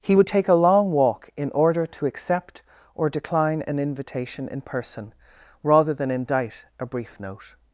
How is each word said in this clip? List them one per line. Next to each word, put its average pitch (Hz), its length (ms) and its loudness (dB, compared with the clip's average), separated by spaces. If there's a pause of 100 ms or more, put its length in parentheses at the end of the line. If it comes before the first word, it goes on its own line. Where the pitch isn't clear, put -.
He 196 140 2
would 196 140 6
take 196 200 0
a 185 60 6
long 185 380 4
walk 135 440 2
in 143 160 -6
order 165 340 2
to - 200 -6
accept - 560 -4 (340)
or 156 140 0
decline 156 540 -2
an 143 140 -4
invitation 135 720 -6
in 135 140 -8
person, 117 520 -10 (480)
rather 151 320 4
than 135 160 -2
indite 127 560 -4 (140)
a 127 60 -6
brief 120 340 -8
note. 95 360 -14 (180)